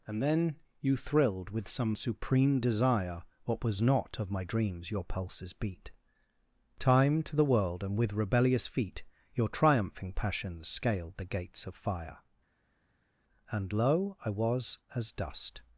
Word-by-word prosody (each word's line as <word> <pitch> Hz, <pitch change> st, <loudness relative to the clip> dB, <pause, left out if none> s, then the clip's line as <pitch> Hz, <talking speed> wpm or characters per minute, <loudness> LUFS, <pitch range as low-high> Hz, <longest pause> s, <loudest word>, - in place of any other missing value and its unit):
And 110 Hz, 0 st, -4 dB
then 155 Hz, +2 st, +1 dB, 0.2 s
you 135 Hz, -1 st, +2 dB
thrilled 115 Hz, -10 st, +1 dB
with 110 Hz, -2 st, -5 dB
some 110 Hz, -4 st, +2 dB
supreme 130 Hz, +5 st, +2 dB
desire 115 Hz, -7 st, +1 dB, 0.2 s
What 115 Hz, +1 st, -3 dB
was 110 Hz, -4 st, +1 dB
not 130 Hz, +1 st, +2 dB
of 105 Hz, -3 st, -4 dB
my 95 Hz, -2 st, -3 dB
dreams, 90 Hz, -3 st, -3 dB
your 100 Hz, -4 st, -3 dB
pulses 90 Hz, 0 st, -6 dB
beat 95 Hz, -3 st, -8 dB, 0.9 s
Time 135 Hz, +4 st, +5 dB
to 155 Hz, -, -6 dB
the 150 Hz, 0 st, +5 dB
world, 100 Hz, -9 st, +1 dB
and 100 Hz, +1 st, -3 dB
with 115 Hz, -3 st, +1 dB
rebellious 120 Hz, +4 st, +3 dB
feet 115 Hz, -8 st, -4 dB, 0.3 s
Your 115 Hz, -3 st, 0 dB
triumphing 105 Hz, -11 st, +2 dB
passions 90 Hz, -5 st, -3 dB
scaled 95 Hz, -7 st, 0 dB
the 95 Hz, -, -7 dB
gates 90 Hz, -1 st, -2 dB
of -, -, -10 dB
fire; 80 Hz, -7 st, -6 dB, 1.3 s
And 100 Hz, -3 st, -4 dB
lo, 155 Hz, -, +2 dB
I 110 Hz, -, -4 dB
was 115 Hz, +3 st, -1 dB, 0.2 s
as 115 Hz, -2 st, 0 dB
dust -, -, -6 dB
110 Hz, 150 wpm, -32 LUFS, 95-130 Hz, 1.3 s, Time